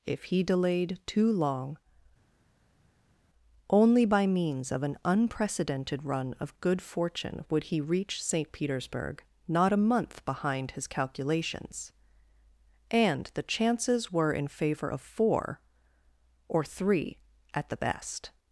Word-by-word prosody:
If - - -5
he 185 0 +2
delayed 180 0 +1
too 220 +2 +3
long, 145 -6 -1 1.9
only 230 +4 +8
by 205 -3 +4
means 155 -9 0
of 130 +1 -2
an 145 -1 -3
unprecedented 175 - 0
run 130 -3 -3
of 145 - -9
good 180 0 +1
fortune 170 0 -4
would 155 -1 +1
he 165 -4 -1
reach 180 +6 -2
Saint 160 -4 -1
Petersburg 135 -4 -5 0.2
not 175 +4 +4
a - - +4
month 220 +2 +2
behind 135 -1 -3
his 135 - -6
calculations. 140 +4 -3 1.0
And 225 -5 +3
the 145 - -3
chances 235 - +1
were 160 -3 +2
in 145 0 -2
favor 150 +1 -2
of - - -5
four, 220 - 0 0.9
or 160 -3 +1
three 190 0 0 0.4
at - - -3
the - - -5
best! - - -5
170 Hz, 125 wpm, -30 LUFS, 145-200 Hz, 1.9 s, only